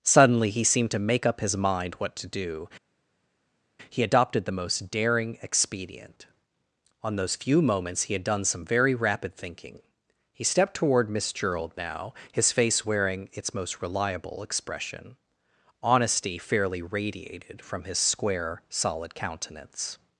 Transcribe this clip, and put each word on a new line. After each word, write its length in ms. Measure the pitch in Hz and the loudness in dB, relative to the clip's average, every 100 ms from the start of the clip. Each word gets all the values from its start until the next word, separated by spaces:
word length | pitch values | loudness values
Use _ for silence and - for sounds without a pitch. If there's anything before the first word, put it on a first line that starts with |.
Suddenly 460 | - 151 135 120 110 | 8 8 10 8 2
he 140 | 113 | 2
seemed 280 | 110 127 117 | 2 2 2
to 80 | 107 | 0
make 260 | 104 123 | 2 2
up 160 | 123 - | 2 0
his 140 | 104 | -2
mind 400 | 98 98 90 90 | 2 0 0 -4
what 200 | - 98 | -4 -8
to 120 | - 92 | -6 -8
do; 400 | 98 87 78 82 - _ _ _ _ _ _ _ _ _ _ - | -6 -6 -8 -12 -18 _ _ _ _ _ _ _ _ _ _ -8
he 140 | - | -2
adopted 400 | 107 127 127 110 | 4 4 4 0
the 140 | 98 95 | -2 -4
most 300 | 90 - 95 | -4 -6 -4
daring 480 | 110 113 117 113 - | 0 2 0 -2 -8
expedient. 840 | - - - 101 90 - - - - _ _ _ _ _ _ _ | -2 0 0 -4 -8 -12 -18 -20 -20 _ _ _ _ _ _ _
On 140 | 110 101 | -4 -2
those 180 | 92 | -2
few 260 | - - 156 | -2 2 4
moments 420 | 143 98 87 90 | 6 2 0 -4
he 100 | - | -2
had 100 | 98 | -2
done 220 | 92 104 | 0 0
some 200 | 98 90 | 0 -4
very 300 | 82 117 131 | 0 2 4
rapid 400 | 123 113 101 - | 4 0 0 -4
thinking. 460 | - 92 82 - - _ _ _ _ _ | -10 -12 -12 -16 -18 _ _ _ _ _
He 120 | _ | _
stepped 300 | 117 175 190 | 0 2 0
toward 360 | - 156 127 107 | 2 2 4 2
Miss 220 | 104 - | -2 -4
Gerald 400 | - 98 85 82 - | -2 -2 -2 -4 -8
now, 380 | 85 80 98 - - | -8 -8 -10 -12 -6
his 220 | - 110 | 0 2
face 340 | - 117 - 107 | 4 2 2 0
wearing 420 | 104 98 92 95 | 2 2 0 -8
its 200 | - - | -8 -6
most 300 | 98 90 - | -6 -6 -6
reliable 640 | 87 98 101 90 85 90 | -4 -2 -2 -4 -8 -10
expression. 720 | 104 - - 80 - 85 92 123 _ _ _ _ _ _ | -6 -6 -6 -8 -8 -10 -16 -20 _ _ _ _ _ _
Honesty 560 | 117 123 117 - 101 87 | 2 4 4 0 -2 -8
fairly 420 | - 110 98 90 | -2 0 2 -2
radiated 840 | 87 104 104 98 85 87 - 101 | -4 -4 -4 -6 -12 -14 -16 -20
from 240 | - 95 | -10 -10
his 120 | 90 90 | -4 -2
square 640 | - - 107 90 82 87 _ | 0 0 0 0 -4 -8 _
solid 460 | - - 80 82 | -4 -2 -4 -8
countenance. 840 | - 92 82 - 76 69 - - - _ | -6 -6 -6 -12 -14 -16 -10 -10 -10 _